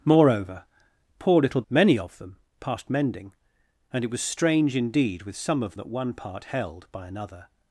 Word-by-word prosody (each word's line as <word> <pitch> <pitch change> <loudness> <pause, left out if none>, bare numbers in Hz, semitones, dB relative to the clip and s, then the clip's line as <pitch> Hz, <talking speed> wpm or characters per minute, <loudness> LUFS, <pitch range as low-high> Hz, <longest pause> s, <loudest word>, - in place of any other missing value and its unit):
Moreover, 115 - +5 0.5
poor 175 -3 +5
little 135 -1 +1
Many - - +6
of - - -10
them, 95 0 -17 0.2
past - - -7
mending, 120 -8 -3 0.6
and 125 -1 -2
it 120 - -3
was 120 - -5
strange 155 -4 +2
indeed 120 -6 0
with 100 -1 -12
some 155 -6 -2
of 100 -6 -7
that 100 - -13
one 125 +1 -5
part 95 -1 -13
held 95 - -7
by 95 - -12
another. 100 +3 -13
120 Hz, 170 wpm, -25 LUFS, 100-140 Hz, 0.6 s, Many